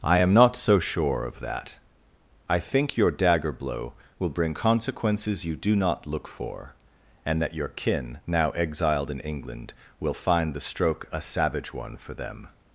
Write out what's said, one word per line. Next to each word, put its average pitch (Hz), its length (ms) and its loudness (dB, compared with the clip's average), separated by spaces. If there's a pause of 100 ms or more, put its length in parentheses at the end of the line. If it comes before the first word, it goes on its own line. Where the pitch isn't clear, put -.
"I 87 160 4
am 90 140 4
not 120 220 8
so 104 240 6
sure 71 460 0
of 62 160 -10
that. 58 380 -8 (720)
I 87 100 2
think 135 380 0
your 98 160 4
dagger 82 400 2
blow 60 420 -6 (240)
will 90 120 -2
bring 80 240 0
consequences 107 960 0
you 82 100 -2
do 104 200 2
not 95 300 0
look 76 220 -4
for, 50 480 -10 (500)
and 80 160 2
that 80 140 -2
your 73 120 -2
kin, 65 600 -4
now 82 240 2
exiled 76 580 0
in 67 120 -6
England 60 520 -8 (260)
will 76 140 -2
find 82 400 0
the 71 80 -6
stroke - 520 -2
a 78 100 -4
savage 76 520 -2
one 57 240 -10
for - 160 -14
them. 55 360 -12 (240)